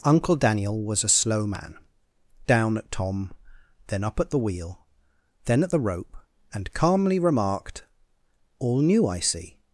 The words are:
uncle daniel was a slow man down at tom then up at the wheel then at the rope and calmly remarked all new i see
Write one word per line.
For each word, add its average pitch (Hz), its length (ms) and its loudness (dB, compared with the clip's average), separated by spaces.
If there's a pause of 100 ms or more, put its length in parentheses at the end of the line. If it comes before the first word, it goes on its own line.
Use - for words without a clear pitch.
uncle 165 320 4
daniel 107 460 0
was 104 220 -2
a 107 60 -2
slow 110 360 2
man 98 320 -8 (680)
down 113 320 4
at - 140 -10
tom 95 420 -4 (540)
then 101 160 -2
up 107 160 -2
at 170 100 0
the 151 80 0
wheel 90 480 -6 (600)
then 123 180 4
at 180 80 -2
the 170 100 0
rope 95 380 -4 (340)
and 98 220 -10
calmly 190 440 2
remarked 117 680 -2 (760)
all 127 220 0
new 180 260 4
i 90 120 -4
see - 400 -6 (140)